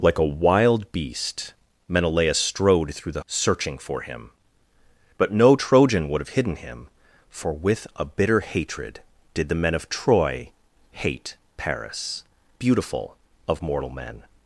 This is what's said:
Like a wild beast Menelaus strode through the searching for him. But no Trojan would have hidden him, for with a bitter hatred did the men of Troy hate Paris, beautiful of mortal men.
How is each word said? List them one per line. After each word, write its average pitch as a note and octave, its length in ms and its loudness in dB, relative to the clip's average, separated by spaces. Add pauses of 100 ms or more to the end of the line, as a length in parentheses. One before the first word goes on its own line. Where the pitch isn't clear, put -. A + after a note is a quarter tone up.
Like E2+ 140 4
a E2 80 4
wild F#2+ 640 2
beast - 600 -8 (340)
Menelaus E2 520 2
strode F2+ 520 2
through - 200 -8
the D2 160 -6
searching - 500 -2
for C2+ 240 -8
him. A#1 300 -14 (880)
But F#2+ 140 2
no A#2+ 240 8
Trojan C3 540 4
would D2 140 -2
have - 80 -10
hidden A2+ 260 -2
him, A#1+ 300 -16 (420)
for - 240 -8
with F2+ 340 -2 (100)
a D2+ 100 -4
bitter G2+ 340 0
hatred C#2+ 600 -8 (340)
did D#2 160 -2
the E2 40 0
men E2 200 0
of - 160 -6
Troy C#2+ 640 0 (400)
hate - 440 -8 (220)
Paris, - 680 -8 (340)
beautiful G#2+ 600 -2 (300)
of - 140 -2
mortal C#2+ 300 -4
men. B1 320 -14 (220)